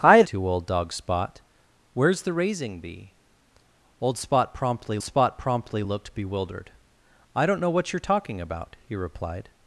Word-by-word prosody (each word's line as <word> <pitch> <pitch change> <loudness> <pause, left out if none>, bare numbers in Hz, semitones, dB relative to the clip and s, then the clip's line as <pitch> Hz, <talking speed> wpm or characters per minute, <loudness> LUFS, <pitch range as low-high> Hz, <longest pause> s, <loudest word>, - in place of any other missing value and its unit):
"Hi, 225 - +12
to 95 - -3
old 90 -1 0
dog 85 -2 -1
Spot. - - -3 0.5
"Where's 170 +8 +4
the 185 - -1
raising 165 - -2
bee?" 85 +3 -14 0.9
Old 125 -1 +1
Spot 130 -3 +2
promptly 120 -4 -2
Spot 125 +1 +2
promptly 120 -4 -1
looked 100 0 -5
bewildered. 100 -3 -6 0.7
"I - - +4
don't 200 -1 +3
know 175 0 +2
what 180 +1 +1
you're 180 - -4
talking 195 - +1
about," 85 -1 -9
he - - -8
replied. 90 -6 -7
115 Hz, 155 wpm, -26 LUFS, -, 0.9 s, Hi